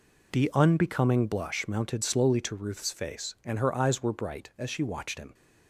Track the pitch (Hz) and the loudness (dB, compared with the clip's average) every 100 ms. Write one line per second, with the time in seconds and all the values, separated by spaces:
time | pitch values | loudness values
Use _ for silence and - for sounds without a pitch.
0 | _ _ _ 127 143 143 156 165 175 - | _ _ _ 0 2 6 6 6 2 4
1 | 127 123 110 104 82 - - 104 113 117 | 4 4 2 -2 -4 -6 -4 -2 -2 -2
2 | - 127 131 120 - 101 101 98 - - | 0 2 4 2 -2 -6 -6 -6 -8 -6
3 | 80 - - - 120 110 131 123 131 127 | -8 -8 -12 -12 -6 -2 0 2 0 2
4 | 120 107 95 73 - - 127 - 135 78 | -2 -2 -6 -8 -12 -10 -8 -4 -4 -4
5 | - - 71 _ _ _ | -8 -10 -12 _ _ _